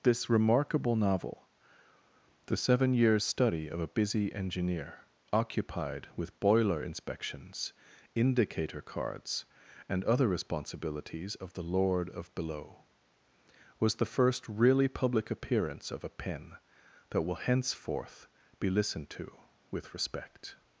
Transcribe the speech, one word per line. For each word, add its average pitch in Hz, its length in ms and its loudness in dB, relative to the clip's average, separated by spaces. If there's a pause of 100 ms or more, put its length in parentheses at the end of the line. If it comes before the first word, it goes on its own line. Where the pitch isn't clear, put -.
This 120 280 2
remarkable 120 640 4
novel, 98 520 0 (1000)
the 101 100 2
seven 127 340 4
years' 113 320 6
study 85 440 0
of 85 120 -4
a 82 80 -2
busy 104 460 0
engineer 90 680 -4 (300)
occupied 87 840 -2
with 82 240 -6
boiler 101 420 4
inspections, - 920 -10 (440)
indicator 113 680 0
cards - 640 -6 (420)
and 95 160 -2
other 123 240 4
responsibilities 80 1080 -4
of - 180 -12
the 90 100 -6
Lord 90 460 0
of - 240 -12
Below, 78 480 -8 (960)
was 110 160 2
the - 140 0
first 127 400 2
really 127 380 4
public 123 420 0
appearance 92 640 -2
of - 120 -6
a 82 60 -8
pen 80 440 -8 (580)
that 95 100 2
will 87 240 -4
henceforth 104 800 -2 (340)
be 95 120 0
listened 92 400 -2
to - 280 -12 (300)
with - 240 -8
respect. - 640 -10 (240)